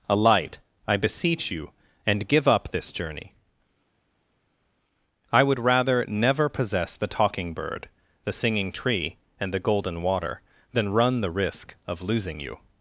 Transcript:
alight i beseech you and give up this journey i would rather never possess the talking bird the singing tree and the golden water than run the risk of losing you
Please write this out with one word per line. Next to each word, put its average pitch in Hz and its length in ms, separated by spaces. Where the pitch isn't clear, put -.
alight 104 500
i 104 100
beseech 160 540
you 78 200
and 104 220
give 143 200
up 113 240
this - 200
journey 78 440
i 120 120
would 135 160
rather 127 480
never 135 420
possess 101 480
the 104 100
talking 92 460
bird 78 360
the 101 80
singing 107 400
tree 90 440
and 95 140
the 95 60
golden 92 440
water 87 380
than 104 200
run 120 280
the 95 100
risk 90 440
of 87 140
losing 92 400
you 62 180